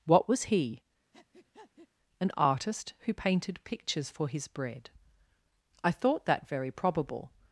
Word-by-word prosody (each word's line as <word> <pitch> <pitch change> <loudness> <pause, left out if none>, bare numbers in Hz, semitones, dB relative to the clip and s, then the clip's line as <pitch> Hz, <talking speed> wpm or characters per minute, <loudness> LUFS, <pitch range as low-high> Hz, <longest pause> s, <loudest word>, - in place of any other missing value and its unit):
What 170 +2 +8
was 240 +3 +3
he? 155 - +1 1.4
An 190 - +2
artist 140 +12 +2
who 225 -2 -2
painted 190 -1 0
pictures 155 - -3
for 155 0 -2
his 145 -1 -5
bread? 130 -3 -8 0.9
I 175 - +5
thought 255 - +1
that - - +3
very 130 -2 -3
probable. 165 -1 -2
170 Hz, 130 wpm, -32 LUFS, 135-200 Hz, 1.4 s, What